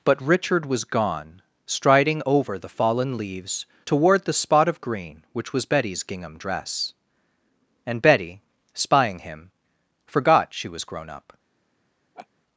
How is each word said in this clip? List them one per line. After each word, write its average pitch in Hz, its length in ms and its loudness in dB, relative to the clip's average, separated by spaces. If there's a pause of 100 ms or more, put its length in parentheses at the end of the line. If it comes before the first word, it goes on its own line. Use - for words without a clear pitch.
But 139 180 4
Richard 170 440 0
was 131 180 -2
gone, 87 580 -2 (240)
striding 143 600 2
over 135 320 2
the 87 120 -12
fallen 120 480 0
leaves 95 480 -8 (200)
toward 180 400 4
the 156 80 -2
spot 156 340 4
of 165 140 -6
green 87 420 -8 (100)
which - 200 -6
was 127 120 -2
Betty's 113 380 -2
gingham 85 340 -10
dress. - 560 -6 (920)
And 120 160 -6
Betty, 101 400 2 (320)
spying 117 460 0
him, 82 320 -16 (540)
forgot 147 460 2
she - 160 -10
was 85 160 -10
grown 80 260 -12
up. 71 240 -18 (1200)